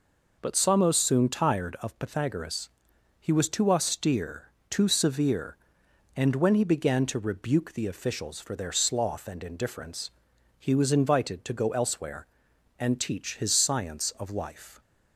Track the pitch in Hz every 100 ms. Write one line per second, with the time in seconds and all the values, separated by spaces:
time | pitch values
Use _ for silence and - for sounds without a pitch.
0 | _ _ _ _ 127 - - 196 175 -
1 | - 127 123 - 160 101 87 - 113 _
2 | - 151 147 90 76 - - _ _ _
3 | _ _ - 156 151 - 202 175 - -
4 | 156 120 80 - - _ _ - 202 -
5 | 160 135 147 98 73 - _ _ _ _
6 | _ - 135 131 180 214 190 156 143 131
7 | 131 120 104 95 113 156 - - 104 -
8 | 127 - 78 - - 98 90 - - 120
9 | 113 76 - 87 87 85 123 - 80 -
10 | - _ _ _ _ _ - 135 135 143
11 | 135 147 113 90 - 113 110 127 120 -
12 | 76 71 - _ _ _ _ _ 123 123
13 | - 151 - - 107 - - 135 87 76
14 | - - 98 101 80 - - - _ _
15 | _